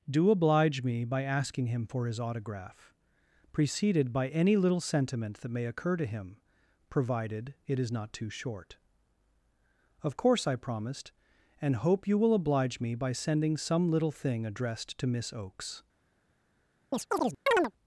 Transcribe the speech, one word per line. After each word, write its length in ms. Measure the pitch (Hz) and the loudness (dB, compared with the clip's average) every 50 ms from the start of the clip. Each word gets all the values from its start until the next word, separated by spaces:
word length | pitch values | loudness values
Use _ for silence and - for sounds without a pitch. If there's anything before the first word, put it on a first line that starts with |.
| _ 147 | _ 0
Do 220 | 131 156 170 202 | 2 4 6 6
oblige 520 | 220 185 165 156 156 156 156 160 143 131 123 | 6 6 6 6 6 6 6 4 2 0 -2
me 220 | 127 117 117 120 | -2 -2 -2 -2
by 160 | 117 135 131 135 | -2 -2 -2 -2
asking 440 | 139 139 143 131 - - - 127 | 0 0 0 -2 -2 -2 -2 -2
him 180 | 117 120 120 113 | 0 -2 -2 -4
for 220 | - - 127 120 | -2 -2 -2 -2
his 120 | 120 110 113 | -2 -2 -4
autograph, 760 | 120 117 117 117 101 113 104 98 92 98 - - - - _ _ _ _ _ _ _ _ _ _ _ _ - | -4 -4 -6 -6 -6 -8 -8 -8 -10 -14 -18 -20 -20 -20 _ _ _ _ _ _ _ _ _ _ _ _ 0
preceded 580 | - 151 135 - - 208 208 190 156 135 123 | 0 0 0 0 0 0 2 4 4 2 2
by 180 | 113 135 131 135 | 0 -2 -2 0
any 280 | 143 160 170 196 214 | 2 4 4 6 6
little 240 | 202 180 180 180 175 | 6 4 4 2 2
sentiment 560 | - - - 147 135 - - 117 113 107 101 | -2 0 0 0 0 0 -2 -4 -4 -6 -8
that 140 | - - 120 | -8 -8 -6
may 140 | 117 120 120 | -4 -4 -4
occur 300 | 117 113 - - 175 180 | -4 -6 -4 -2 -2 -2
to 100 | 170 156 | -2 -2
him, 320 | 104 101 107 95 90 98 _ _ _ _ _ _ _ _ _ _ _ | -4 -4 -8 -8 -10 -16 _ _ _ _ _ _ _ _ _ _ _
provided 640 | - 151 127 117 127 113 113 107 107 107 120 139 139 _ _ | 0 0 0 2 0 -2 -2 -4 -6 -6 -8 -10 -14 _ _
it 120 | - 139 127 | -4 -2 -2
is 120 | 127 110 | 0 -2
not 220 | 120 113 107 107 - | -2 -6 -6 -8 -10
too 160 | - 117 107 | -8 -8 -8
short." 480 | - - - 131 110 92 85 _ - _ _ _ _ _ _ _ _ _ _ _ _ _ _ _ _ _ _ _ _ _ _ _ _ _ | -8 -8 -8 -8 -8 -8 -12 _ -20 _ _ _ _ _ _ _ _ _ _ _ _ _ _ _ _ _ _ _ _ _ _ _ _ _
Of 140 | - 151 - | -6 -6 -4
course 320 | - - 247 247 196 - | 2 2 4 4 4 2
I 80 | 151 131 | -2 -2
promised, 560 | 123 - - 117 110 107 117 143 - - - _ _ _ _ _ _ _ _ _ _ | -2 -4 -6 -6 -6 -6 -8 -10 -12 -14 -20 _ _ _ _ _ _ _ _ _ _
and 160 | 151 143 131 | 0 0 0
hope 300 | 104 107 165 190 190 - | 2 4 2 2 2 2
you 100 | 196 202 | 0 2
will 160 | 208 220 226 226 | 4 4 4 4
oblige 460 | 208 160 147 143 135 131 127 - - | 4 2 2 2 2 2 0 -2 -2
me 160 | 120 117 117 | -4 -4 -2
by 160 | 117 135 131 | -2 -2 -2
sending 460 | 123 - - 160 156 151 156 156 156 | -2 -2 0 0 2 2 2 2 0
some 340 | 147 - - 165 170 180 170 | -2 0 0 2 2 2 2
little 220 | 156 160 160 156 139 | 2 2 0 0 -4
thing 320 | - - 139 120 113 113 | -2 -2 -2 -2 -2 -4
addressed 520 | 110 101 - 123 117 113 - - - - - | -6 -4 -4 -4 -4 -4 -8 -10 -12 -8 -4
to 80 | - | -2
Miss 260 | 127 120 120 113 - - | -2 0 -2 -4 -6 -8
Oakes. 500 | 117 101 92 _ - - - - - _ _ _ _ _ _ _ _ _ _ _ _ _ _ _ _ _ _ _ _ _ _ 285 226 - _ 302 302 320 226 139 _ _ - 480 392 320 240 _ _ _ | -10 -12 -12 _ -14 -12 -12 -14 -14 _ _ _ _ _ _ _ _ _ _ _ _ _ _ _ _ _ _ _ _ _ _ -6 -6 -2 _ -2 0 0 -2 -2 _ _ 2 4 4 4 2 _ _ _